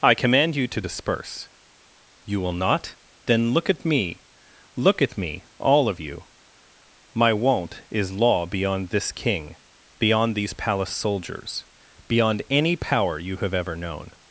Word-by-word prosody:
"I 120 - +9
command 135 +7 +4
you 130 -3 +1
to - - -4
disperse. - - -5 0.8
You 100 -1 -3
will 90 -1 -2
not? 95 +2 0 0.3
Then 115 0 +3
look 165 +5 +1
at 185 -4 +1
me! 135 - 0 0.5
Look - - +4
at - - 0
me, - - -5
all 140 -3 +5
of 90 -4 -4
you. 75 -3 -10 0.9
My 115 0 +5
won't 110 -6 0
is 100 -3 -2
law 105 -4 +3
beyond 95 0 -2
this 105 -1 0
king 90 -11 -3 0.4
beyond 110 0 +3
these 105 0 -2
palace 95 -3 -2
soldiers 100 -4 -4 0.4
beyond 110 -2 +3
any 160 +5 +4
power 75 - 0
you 95 +3 -7
have 95 -2 -3
ever 90 -2 -2
known." 85 -3 -9
105 Hz, 150 wpm, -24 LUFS, 95-120 Hz, 0.9 s, I